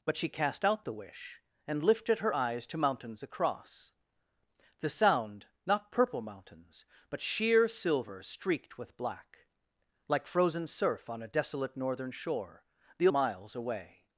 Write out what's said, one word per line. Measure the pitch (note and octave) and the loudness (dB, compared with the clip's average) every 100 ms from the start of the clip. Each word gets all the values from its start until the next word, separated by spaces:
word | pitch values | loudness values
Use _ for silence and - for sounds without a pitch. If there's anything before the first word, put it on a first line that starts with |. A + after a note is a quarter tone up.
But | - - | -2 -2
she | D#3 | -4
cast | - D3 - | 0 0 2
out | G3 G#3+ | 0 0
the | - | -4
wish, | G#2+ F#2 - - - _ _ - | -8 -12 -14 -16 -16 _ _ -6
and | D3+ | 2
lifted | E3 A3 - A3 | 4 4 2 0
her | G#3+ | 0
eyes | D3 B2 A#2+ - | 0 0 -2 -4
to | D#3+ | 0
mountains | C#3+ C3 A#2+ A2 | 0 0 -8 -10
across | C3 - D#3+ G2+ - - - _ _ _ _ _ _ _ _ _ | -12 -2 -2 -2 -10 -10 -10 _ _ _ _ _ _ _ _ _
the | D#3 | -2
sound | - G#3 C#3+ A2 G#2 - _ | 4 4 4 0 -10 -20 _
not | - G#3 _ | -2 -2 _
purple | - B3 C3+ | 0 0 0
mountains, | A2 G2 - D#2+ E2+ - - - _ | -8 -14 -18 -20 -18 -18 -18 -20 _
but | - | -4
sheer | - - A3 A3+ A3+ | -2 0 4 6 4
silver | - F3 C#3+ G#2+ F#2+ | 2 2 2 0 -10
streaked | - - F#3+ D#3+ - - | -8 -4 0 -2 -4 -14
with | A#2 | -14
black, | - B2 F#2+ _ - _ _ _ _ _ _ - | -6 -6 -6 _ -20 _ _ _ _ _ _ -2
like | C#3+ | -2
frozen | - F3 F3+ D#3+ | 2 4 4 2
surf | E3 - F#3 A2 - | -4 0 0 0 -6
on | A#2 | -10
a | A2+ | -2
desolate | D#3 C#3+ C#3+ C3 | 0 0 -2 -4
northern | C3 C3 B2+ C3 | -2 -4 -2 -6
shore | A#2+ - C3+ F2+ E2 _ _ _ _ | -6 -4 -4 -6 -14 _ _ _ _
the | F3+ | 4
Miles | C#3 C3 F#2+ G#2 | 6 2 -2 -8
away. | B2+ A#2+ G#2+ E2 _ _ | -6 -4 -6 -8 _ _